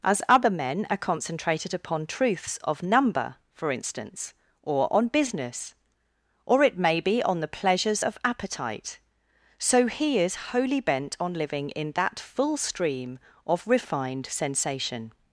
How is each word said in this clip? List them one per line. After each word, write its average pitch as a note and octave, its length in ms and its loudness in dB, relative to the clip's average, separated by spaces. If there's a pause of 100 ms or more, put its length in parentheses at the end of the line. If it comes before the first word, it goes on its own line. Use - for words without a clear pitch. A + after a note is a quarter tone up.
As G3 240 2
other B3 220 6
men E3 400 -2
are G3 80 2
concentrated E3 760 -2
upon D#3 340 -4
truths - 560 0
of - 180 -2
number, F#3 540 2 (180)
for D#3 180 -2
instance, - 640 -6 (300)
or C#3 280 2
on A3+ 160 4
business, A3+ 680 -2 (720)
or C4+ 180 6
it C4 140 2
may E3 220 4
be G#3 220 2
on F#3 180 2
the D#3 80 -2
pleasures G3 560 0
of - 220 -2
appetite, D3 760 -6 (600)
so B3 280 4
he C#4+ 320 0
is - 340 -2
wholly C4 260 2
bent C#3+ 400 -2
on F3 140 -2
living D3 380 -4
in D#3 220 -4
that - 260 -2
full D4 380 -2
stream C3 600 -4 (260)
of E3+ 220 -2
refined C3+ 600 -2
sensation. C3+ 840 -4 (220)